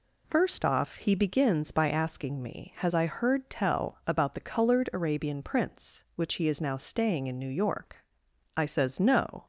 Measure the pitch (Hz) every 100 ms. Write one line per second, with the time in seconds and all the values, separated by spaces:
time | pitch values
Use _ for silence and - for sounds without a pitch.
0 | _ _ _ 311 370 - 147 131 139 -
1 | - 190 196 254 269 160 156 - 156 156
2 | 160 - 131 139 123 - 170 - 175 170
3 | 165 - 240 269 - - 185 - - -
4 | - 160 139 - - - 226 247 254 190
5 | 165 151 147 143 - 262 - - - -
6 | _ - 165 - 156 147 151 135 - -
7 | 226 160 131 127 135 135 208 - - -
8 | _ _ _ _ _ - 151 - 131 -
9 | 202 247 - 50